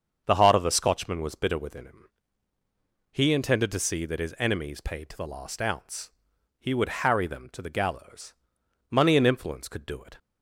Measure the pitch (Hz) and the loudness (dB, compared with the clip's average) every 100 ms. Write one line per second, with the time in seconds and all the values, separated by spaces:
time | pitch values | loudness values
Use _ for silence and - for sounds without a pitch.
0 | _ _ - 98 101 101 85 - - 90 | _ _ 0 6 8 8 4 0 0 -2
1 | - 87 78 - 98 82 73 - 67 107 | -4 -6 -6 -4 -2 -2 -6 -14 -18 -20
2 | _ _ _ _ _ _ _ _ _ _ | _ _ _ _ _ _ _ _ _ _
3 | _ - 143 147 131 120 113 95 - 82 | _ 0 2 2 2 2 2 0 -4 -4
4 | 80 80 82 - 117 95 73 73 - 78 | -4 -4 -6 -2 -2 -2 -4 -10 -10 -10
5 | 78 - 85 69 67 - 113 82 _ - | -12 -12 -10 -10 -12 -6 -4 -6 _ -16
6 | - _ _ _ _ _ 127 127 104 - | -16 _ _ _ _ _ -4 -2 -2 0
7 | 131 113 87 - - - 85 90 95 82 | 0 2 0 -6 -12 -14 -8 -2 -2 -4
8 | - - - _ _ _ _ _ _ 120 | -16 -20 -20 _ _ _ _ _ _ 2
9 | 156 151 123 127 82 67 - - 73 69 | 6 6 4 2 -6 -10 -12 -14 -10 -12
10 | - - _ _ | -12 -20 _ _